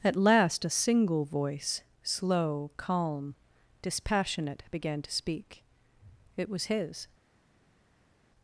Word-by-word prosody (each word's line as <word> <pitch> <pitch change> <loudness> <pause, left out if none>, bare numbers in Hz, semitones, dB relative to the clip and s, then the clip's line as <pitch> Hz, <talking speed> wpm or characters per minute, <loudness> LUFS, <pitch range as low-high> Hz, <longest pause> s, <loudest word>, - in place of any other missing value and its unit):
At 195 - +4
last 205 -3 +6
a - - -1
single 200 -7 +4
voice, 145 -1 -2 0.2
slow, 160 -6 0
calm, 150 -6 -3 0.5
dispassionate, 180 -5 -1
began 155 -3 -4
to - - -13
speak; 165 -3 -4 0.7
it 180 - -3
was 185 -6 -3
his. 215 -7 -3
170 Hz, 100 wpm, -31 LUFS, 145-190 Hz, 0.7 s, last